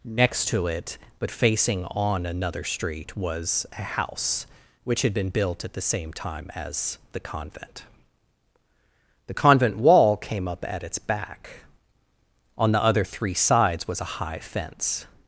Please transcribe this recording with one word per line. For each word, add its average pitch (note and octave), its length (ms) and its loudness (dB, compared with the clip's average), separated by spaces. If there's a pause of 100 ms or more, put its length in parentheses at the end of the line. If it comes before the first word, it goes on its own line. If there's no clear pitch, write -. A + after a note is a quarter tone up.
Next A#2+ 460 2
to F2+ 180 0
it, E2 300 -4 (220)
but - 120 -4
facing A2 560 2
on G2+ 380 0
another E2+ 380 -4
street, - 540 -6
was E2+ 500 -4 (100)
a G#2+ 60 -8
house - 640 -4 (380)
which A#2+ 180 0
had A2+ 100 2
been F#2+ 160 -2
built F#2 360 -2
at F#2 80 -10
the - 80 -6
same D#2+ 320 -4
time D#2 420 -8
as D#2 440 -6 (140)
the F#2+ 60 -6
convent. - 640 -10 (1400)
The G2 80 -8
convent B2+ 420 6
wall A#2+ 400 8
came F#2+ 320 -4
up E2+ 180 -6
at F#2+ 160 -6
its - 160 -8
back. - 680 -6 (920)
On A2+ 140 4
the G#2+ 120 4
other A2 220 4
three F#2+ 300 -4
sides G#2+ 520 4
was E2+ 140 -4
a - 40 -4 (140)
high E2 200 -4
fence. - 680 -6 (220)